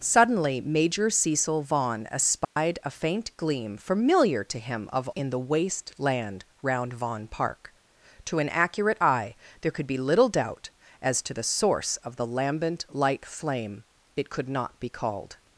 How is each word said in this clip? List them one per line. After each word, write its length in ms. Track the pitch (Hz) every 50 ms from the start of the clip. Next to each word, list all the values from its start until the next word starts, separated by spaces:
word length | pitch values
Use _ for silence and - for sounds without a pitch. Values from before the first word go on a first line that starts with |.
| -
Suddenly 580 | - - 240 233 233 247 196 156 143 135 123
Major 500 | - 151 156 156 160 170 165 202 208 220
Cecil 500 | 214 - - 165 151 147 - - 156 156
Vaughan 460 | 147 139 156 143 127 123 113 110 110 -
espied 720 | - 135 - - - - - - _ 151 156 170 170 -
a 80 | - 143
faint 480 | - - - 160 175 220 220 - _
gleam 400 | - 165 156 147 127 113 107 101
familiar 640 | 107 - - 185 202 233 277 359 370 285 202 139 104 101
to 140 | _ -
him 320 | 120 110 123 123 110 101 -
of 160 | - 131 127 131 -
in 160 | 143 139 135
the 80 | 123
waste 640 | 127 127 127 151 160 175 190 - - - - - -
land 440 | 139 139 131 123 113 104 98 92 - _ _ _ -
round 280 | 135 131 123 123 123
Vaughan 360 | 123 117 120 117 117 107 107
Park. 440 | 110 - - 131 110 - _ - - _ _ _ _ _ _ _ - - - -
To 140 | - 175 160
an 100 | 147 -
accurate 480 | - 165 170 175 - - 202 214 220 -
eye 360 | 180 151 131 120 104 - - - - - - -
there 80 | - 160
could 160 | - - 147
be 100 | 135 135
little 320 | 127 131 135 165 208 254
doubt 440 | 240 - 165 120 107 - - - - _ _ - - - - -
as 180 | 131 127 -
to 140 | - - 131
the 80 | 117 110
source 540 | - - - 220 202 139 78 - - -
of 180 | - - 123 123
the 100 | 123 120
lambent 600 | 117 120 127 135 139 147 156 165 165 170 165 - -
light 340 | - 139 139 135 139 - -
flame 580 | - - - - 151 135 123 110 104 101 104 - _ _ _ _ _ _
it 120 | - 139
could 220 | - - - 131 127
not 300 | 139 131 120 - - _
be 100 | 123 120
called. 480 | - - 131 113 104 98 - - - _ _ _ _